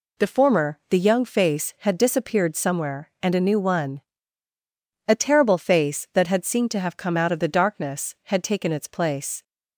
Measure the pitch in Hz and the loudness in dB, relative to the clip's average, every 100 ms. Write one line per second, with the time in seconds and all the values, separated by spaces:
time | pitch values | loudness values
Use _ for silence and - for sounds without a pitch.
0 | _ _ 202 - 277 196 147 151 _ 180 | _ _ -2 2 4 4 0 -6 _ 2
1 | 190 240 247 - 175 147 - _ 208 180 | 4 2 0 0 0 0 -6 _ -4 0
2 | 247 262 - 214 170 - 190 175 147 139 | 0 0 -2 -2 0 -2 -2 -2 -4 -8
3 | 156 _ 185 180 185 208 190 180 139 139 | -14 _ -2 0 2 0 0 -2 -4 -10
4 | _ _ _ _ _ _ _ _ _ _ | _ _ _ _ _ _ _ _ _ _
5 | - 220 - 294 240 180 - 175 147 147 | -2 0 2 4 4 2 2 2 2 -4
6 | - 190 175 190 - 240 233 202 180 - | -2 0 0 -2 0 -2 0 -2 -4 -6
7 | 185 170 170 165 160 175 190 _ 147 139 | -2 0 0 0 0 2 0 _ -8 -6
8 | - - - 190 - 208 170 151 - - | -10 -12 -4 -4 -2 -4 -2 -4 -6 -4
9 | 165 143 - - _ _ _ | -4 -2 -8 -12 _ _ _